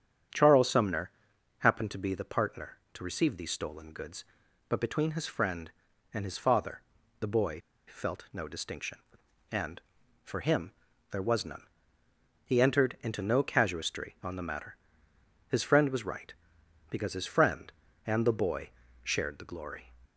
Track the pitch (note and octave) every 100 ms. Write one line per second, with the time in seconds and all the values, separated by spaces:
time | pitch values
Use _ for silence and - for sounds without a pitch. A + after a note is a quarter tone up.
0 | _ _ _ - D3+ C#3 B2+ B2+ G#2 D#2+
1 | F2+ _ _ _ _ _ A#2 - G#2+ G2
2 | F#2+ F#2 G2 - G#2+ - D2+ - _ -
3 | F2+ - D#3+ F2+ E2 - D#2 D#2 D#2+ D#2
4 | D#2 - - _ _ _ _ A2+ A2+ -
5 | D#3 D#3 - - G2+ F2 D#2+ _ _ _
6 | _ A2 G2 - C#3 A2+ - - _ _
7 | _ _ G#2+ A2 F#2 D#2 _ _ - -
8 | G2 E2+ - F#2+ D#2 E2+ - D#2 - -
9 | _ _ _ _ _ G#2+ D#2+ E2+ _ _
10 | _ _ - F#2+ A#2+ C#3 D#2+ _ _ _
11 | _ G2 G2+ A#2 F2 D2 - _ _ _
12 | _ _ _ _ _ B2 C3+ C#3+ C3 -
13 | A#2 A2 G2 B2+ C#3+ C3+ G#2 F2 - -
14 | - _ F#2 F#2 E2+ D2+ - - _ _
15 | _ _ _ _ _ B2+ - D3 C#3+ B2+
16 | G2+ - - - _ _ _ _ _ G#2
17 | G#2 F#2+ - - C3+ C#2 - _ _ _
18 | - A2 A#2 G#2+ F#2+ C#2+ D#2 - - -
19 | - - D2 D2 E2 E2+ D2+ - - -
20 | -